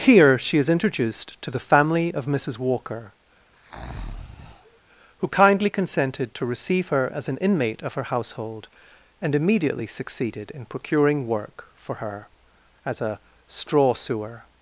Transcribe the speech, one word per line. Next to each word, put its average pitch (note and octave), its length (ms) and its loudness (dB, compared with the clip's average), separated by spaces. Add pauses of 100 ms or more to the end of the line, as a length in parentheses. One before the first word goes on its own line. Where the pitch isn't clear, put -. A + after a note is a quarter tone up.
Here D3+ 360 8
she - 180 -2
is C#3+ 100 2
introduced E3 760 -2
to - 80 -10
the A#2+ 80 -4
family D#3+ 560 2
of C#3 120 -4
Missus C#3 300 -2
Walker, A#2 560 -4 (2000)
who F3+ 100 -4
kindly G3 400 6
consented C#3 640 -2
to - 140 -6
receive F3+ 420 -2
her C3+ 260 0
as D3+ 140 -6
an C3+ 80 -4
inmate D3+ 460 -2
of C#3 100 -8
her C3 120 -6
household, A2+ 680 -8 (520)
and D3 140 -2
immediately D3 520 0
succeeded - 680 -8
in B2 120 -14
procuring D3 600 0
work A2 380 -6 (160)
for B2 140 -8
her G#2 340 -10 (560)
as C3 160 -4
a G#2+ 180 -4 (300)
"straw C#3 440 2
sewer." A2+ 500 -6 (180)